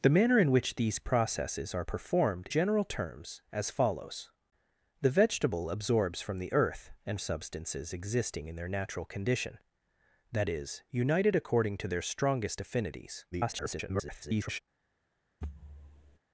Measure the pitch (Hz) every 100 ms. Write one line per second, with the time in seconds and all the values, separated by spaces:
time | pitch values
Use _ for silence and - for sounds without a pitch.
0 | 139 160 233 247 156 127 - - 113 -
1 | - 123 113 - 67 - 71 92 85 98
2 | - 180 127 90 90 151 190 214 196 -
3 | 85 64 - - _ 107 - - 120 76
4 | - - - _ _ _ _ _ _ _
5 | 131 151 226 - 139 87 85 98 110 113
6 | 92 - - 95 92 143 98 - - -
7 | - 104 - 78 - 80 78 71 76 87
8 | 92 120 - 85 78 82 87 98 95 -
9 | 82 101 101 123 - 113 _ _ _ _
10 | _ _ _ 107 98 80 69 - _ 123
11 | 127 165 208 180 - 120 110 101 98 90
12 | - - 139 135 101 - 98 123 95 69
13 | - - - 90 - - - - - 95
14 | - - - 110 - - _ _ _ _
15 | _ _ _ _ - - - - - -
16 | _ _ _